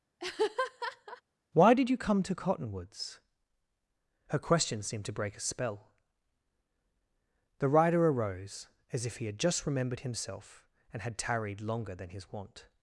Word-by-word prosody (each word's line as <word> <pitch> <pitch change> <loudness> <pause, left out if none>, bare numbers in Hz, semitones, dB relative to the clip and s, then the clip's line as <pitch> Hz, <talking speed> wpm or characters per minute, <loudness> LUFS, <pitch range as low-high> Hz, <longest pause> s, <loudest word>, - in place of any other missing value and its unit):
"Why 235 +3 +10
did 265 -2 +3
you 255 -1 +2
come 205 -3 +2
to 185 - -3
Cottonwoods?" 115 - -5 1.1
Her - - 0
question 155 -10 +2
seemed 105 -1 -6
to - - -5
break 105 -2 -5
a - - -18
spell. 110 -4 -4 1.7
The 140 - +2
rider 165 +3 +6
arose 100 - -3 0.2
as 125 -3 -3
if 120 - -6
he 115 - -6
had 105 -1 -7
just 175 +5 +1
remembered 125 -4 -2
himself 120 -7 -8 0.2
and - - -9
had 120 -3 -6
tarried 110 -3 -3
longer 110 -3 -5
than 90 -1 -12
his 95 -2 -14
wont. 100 -3 -14
115 Hz, 140 wpm, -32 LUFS, 105-160 Hz, 1.7 s, Why